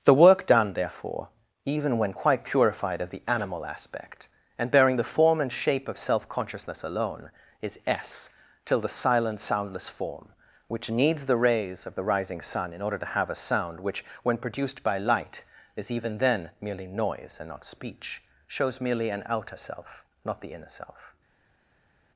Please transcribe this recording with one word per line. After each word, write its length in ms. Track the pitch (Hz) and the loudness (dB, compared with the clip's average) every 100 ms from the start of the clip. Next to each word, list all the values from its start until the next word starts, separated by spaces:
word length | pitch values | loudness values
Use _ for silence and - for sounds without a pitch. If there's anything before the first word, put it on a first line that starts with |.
The 100 | - | 8
work 320 | 135 175 190 - | 10 10 10 6
done, 260 | 117 107 | 4 6
therefore, 560 | 92 87 - 92 82 - _ _ _ | -2 -4 -6 -8 -8 -10 _ _ _
even 360 | - 151 143 117 | -4 -2 0 2
when 140 | 101 | 0
quite 340 | 95 151 127 | 2 2 2
purified 580 | - 143 117 98 95 87 | 0 4 4 4 -4 -2
of 80 | 90 | -6
the 140 | 92 - | -6 -2
animal 380 | 120 98 87 78 | -2 -2 -6 -8
aspect, 640 | - - - - - - _ _ - | -10 -12 -14 -14 -20 -20 _ _ -6
and 100 | 120 | 4
bearing 260 | 139 131 127 | 6 6 4
the 80 | |
form 380 | 113 - 160 160 | 0 4 4 4
and 100 | 131 | 0
shape 360 | - - 139 127 | 0 0 0 -2
of 100 | 101 | -6
self 320 | - 110 - | 0 0 0
consciousness 540 | - 110 104 - 82 | -6 -6 -8 -10 -8
alone, 480 | 82 92 107 82 73 _ - _ | -4 -2 -2 -4 -14 _ -20 _
is 160 | 104 - - | -8 -4 -2
s 420 | 107 - - - _ _ _ | -2 -4 -14 -16 _ _ _
till 160 | - 123 | 0 0
the 160 | 104 - | 0 -2
silent 440 | 135 120 113 107 | 2 2 2 -4
soundless 500 | - 104 101 95 - | -2 -2 -2 -6 -10
form, 400 | - 90 73 - _ _ _ _ | -6 -6 -6 -16 _ _ _ _
which 240 | 113 - | -6 -2
needs 340 | 117 147 160 135 | 2 2 2 0
the 120 | 120 | 4
rays 500 | 120 113 98 92 - | 4 2 -2 -8 -8
of 80 | - | -4
the 80 | |
rising 380 | 95 98 95 87 | 0 0 -2 -8
sun 320 | - 107 90 | -4 -4 -4
in 80 | 85 | -4
order 180 | 104 101 | -4 -4
to 140 | - | -2
have 180 | 104 92 | -2 -2
a 100 | 85 | -4
sound 380 | - 117 87 85 | -2 -2 -2 -4
which, 260 | 98 - - - | -4 -6 -12 -4
when 160 | 123 113 | -2 -2
produced 460 | 123 123 139 - | -4 -4 -4 -2
by 160 | 107 98 | -2 0
light, 440 | 104 110 - - - - - - | 2 0 -2 -16 -20 -20 -12 -10
is 140 | 98 | -6
even 300 | 117 113 104 | -4 -4 0
then 320 | 127 110 80 _ | 2 2 -2 _
merely 240 | 104 95 92 | -8 -8 -6
noise 520 | 98 104 - 73 - | -2 -2 -2 -12 -12
and 100 | 80 | -12
not 140 | 73 | -12
speech, 580 | - - 127 - - - _ _ _ | -14 -10 -12 -10 -14 -14 _ _ _
shows 320 | - 131 120 | -2 -2 0
merely 300 | 127 117 113 | -2 0 -2
an 140 | 101 - | -4 -4
outer 320 | 113 - - | -4 -4 -14
self, 460 | - - - - _ _ | -12 -12 -14 -20 _ _
not 180 | - 101 | -8 -8
the 120 | 90 | -10
inner 160 | 82 - | -12 -14
self. 460 | - - - - _ _ _ _ _ _ _ _ _ _ | -16 -16 -18 -20 _ _ _ _ _ _ _ _ _ _